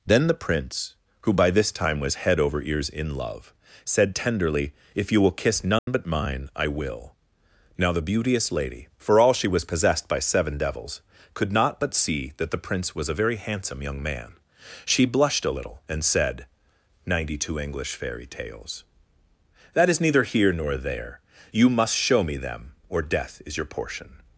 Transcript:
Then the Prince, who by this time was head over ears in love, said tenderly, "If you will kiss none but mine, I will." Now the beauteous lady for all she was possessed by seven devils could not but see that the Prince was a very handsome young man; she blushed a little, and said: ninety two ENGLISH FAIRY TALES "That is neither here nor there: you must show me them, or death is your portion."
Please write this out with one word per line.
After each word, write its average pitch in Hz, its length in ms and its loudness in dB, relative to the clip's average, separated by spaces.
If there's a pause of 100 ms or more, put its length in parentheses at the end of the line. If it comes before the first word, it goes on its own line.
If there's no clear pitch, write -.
Then 131 220 6
the 165 60 2
Prince, - 600 -4 (260)
who 107 120 2
by 90 180 6
this 104 200 4
time 78 280 -2
was 69 160 -2
head 90 240 0
over 73 220 0
ears 73 280 -4
in 78 260 -6
love, 55 380 -10 (320)
said 101 300 2
tenderly, 80 580 0 (220)
"If 101 160 -2
you 107 100 6
will 92 100 8
kiss - 320 -2
none - 280 0
but - 140 -2
mine, 69 500 -2
I 78 120 -2
will." 67 480 -6 (600)
Now 90 140 2
the 85 100 0
beauteous 113 500 0
lady 64 360 -4 (100)
for 107 220 6
all 123 140 8
she - 140 -2
was 90 180 2
possessed 85 440 0
by 73 120 0
seven 78 380 0
devils 67 440 -6 (340)
could 101 160 -2
not 113 280 0
but - 160 -4
see 69 420 -4
that 82 140 -4
the 92 60 -4
Prince - 380 -6
was 78 140 -4
a 78 40 -4
very 110 240 -2
handsome 98 460 -8
young 69 180 -6
man; 65 340 -8 (500)
she - 200 2
blushed 131 400 2
a 76 60 0
little, 67 360 -10
and 78 160 -4
said: 65 440 0 (580)
ninety 80 320 -2
two 78 220 -4
ENGLISH 71 360 -6
FAIRY 62 320 -8
TALES - 560 -12 (920)
"That 175 160 6
is 170 120 0
neither 143 220 4
here 104 300 4
nor 73 240 -2
there: 62 440 -6 (300)
you 117 180 6
must 113 260 2
show 117 280 4
me 76 140 -4
them, 60 380 -10 (140)
or 87 120 0
death 78 440 -4
is 73 120 -8
your 78 80 -4
portion." - 540 -10 (180)